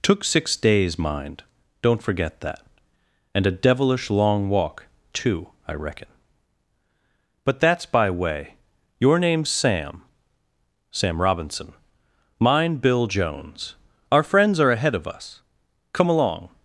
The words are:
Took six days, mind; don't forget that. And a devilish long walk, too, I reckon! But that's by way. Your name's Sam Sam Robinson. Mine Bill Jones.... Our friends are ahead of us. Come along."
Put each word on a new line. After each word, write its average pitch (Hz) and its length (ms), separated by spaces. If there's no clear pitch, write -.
Took 202 220
six - 340
days, 98 400
mind; 73 460
don't 117 200
forget 87 400
that. - 200
And 98 100
a 98 60
devilish 127 580
long 104 400
walk, 95 380
too, 90 360
I 78 60
reckon! 76 340
But 135 140
that's 170 260
by 110 240
way. 82 460
Your 143 200
name's 165 300
Sam 87 540
Sam 85 300
Robinson. 85 520
Mine 151 380
Bill 123 300
Jones.... 76 680
Our 147 120
friends 196 380
are 135 120
ahead 123 240
of 82 120
us. - 340
Come 180 160
along." 123 420